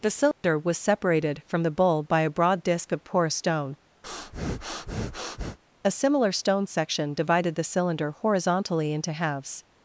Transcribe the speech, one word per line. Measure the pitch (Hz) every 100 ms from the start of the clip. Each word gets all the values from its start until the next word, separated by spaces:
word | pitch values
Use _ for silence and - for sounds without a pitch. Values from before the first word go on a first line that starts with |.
The | 214
cylinder | - 285 - 180 151
was | 170 170
separated | - 208 185 160 156 147
from | - 175
the | 165
bowl | 151 185 156
by | 151 160
a | 160
broad | 156 175 190
disc | 180 170 -
of | 160
porous | - 185 165
stone; | - 185 160 139 151 _ _ - - - - - - - - - - - - - - - - _ _
a | 196
similar | - 277 285 220
stone | 185 - 196 196
section | - 156 - 147
divided | 143 156 175 175
the | 160
cylinder | 160 185 180 160 147
horizontally | - 220 196 175 180 - 165 151
into | 151 170
halves. | 156 165 139 - - _ _